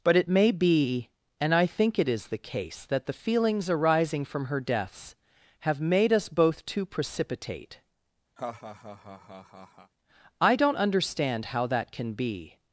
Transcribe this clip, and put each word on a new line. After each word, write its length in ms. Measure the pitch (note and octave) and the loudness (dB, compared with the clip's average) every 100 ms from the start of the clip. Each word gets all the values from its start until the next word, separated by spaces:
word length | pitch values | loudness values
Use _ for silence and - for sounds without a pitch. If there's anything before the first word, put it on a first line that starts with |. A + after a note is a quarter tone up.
But 120 | E3+ | 4
it 120 | F3 F3 | 2 4
may 240 | F#3 A3 | 4 4
be, 580 | F3+ F3 D#3+ C3 B2 A#2+ _ _ _ | 4 4 4 2 -2 -6 _ _ _
and 140 | D3+ | 2
I 120 | E3 | 2
think 320 | F3 - A3 A3 | 2 2 0 2
it 100 | C#3 | 0
is 200 | A2+ - | 0 -4
the 100 | A2 | -8
case, 480 | - B2 E2+ - | -6 -8 -8 -12
that 200 | - C3+ | -4 -4
the 80 | - | -4
feelings 560 | C3+ - A#3 A3+ G#3+ F3+ | -6 -2 0 2 0 -2
arising 560 | D#3+ D#3+ D#3+ E3 D3+ | 0 4 4 2 -2
from 200 | C#3+ D3 | -4 -6
her 140 | C3 C#3 | -4 -4
deaths 560 | B2+ A2+ F#2+ - - - _ _ _ _ | -2 -2 -2 -12 -20 -20 _ _ _ _
have 200 | D#3 C#3+ | -4 -2
made 300 | D#3+ F#3 A3 | 2 2 4
us 160 | A3 - | 2 0
both 360 | D#3 E3 D#3 | 2 2 2
too 220 | - G3+ G3 | -6 -6 -4
precipitate." 920 | - C#3+ - - B2+ - D#2+ - - _ _ _ _ _ _ B2 A2+ A2 G#2 A2 G2+ G#2 F#2+ F#2+ F#2+ F#2+ F#2+ F#2 - G2 _ _ _ - _ | -6 -6 -4 -6 -6 -8 -10 -12 -20 _ _ _ _ _ _ -12 -12 -18 -18 -18 -20 -20 -20 -20 -20 -20 -20 -20 -20 -20 _ _ _ -20 _
"I 160 | F3+ B3 | 2 4
don't 200 | C#4+ C#4 | 0 2
understand 680 | G3+ F#3+ - - C3+ A2+ A2 | 0 0 -2 -4 -2 -2 -4
how 200 | B2 A#2+ | -4 0
that 240 | B2 - | -2 -4
can 220 | - A#2 | -8 -6
be." 460 | G#2+ B2 G2 D#2 _ _ | -4 -4 -6 -12 _ _